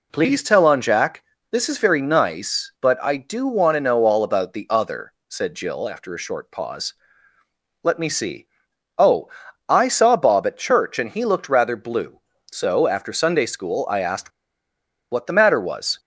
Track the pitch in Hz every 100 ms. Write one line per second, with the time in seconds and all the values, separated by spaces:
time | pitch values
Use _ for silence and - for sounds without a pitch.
0 | _ - 226 277 - 208 160 139 117 107
1 | 147 - _ _ _ 240 240 277 202 151
2 | 139 156 98 82 - - - _ 131 127
3 | 127 143 131 226 269 226 165 151 135 120
4 | 113 107 104 101 92 107 - 113 104 64
5 | 52 _ _ - 95 80 87 69 110 78
6 | - 85 - 82 - - 60 69 - _
7 | _ _ _ _ _ _ _ _ 165 165
8 | 160 - 101 64 _ _ _ _ _ -
9 | 190 95 - - - _ - 170 254 -
10 | 226 226 139 98 101 - - 240 101 -
11 | 113 208 240 220 - 127 117 117 117 117
12 | 73 _ _ _ _ - - 92 156 95
13 | - - 160 165 117 - 90 104 - 101
14 | 90 95 - _ _ _ _ _ _ _
15 | _ 120 - 180 214 139 87 64 - -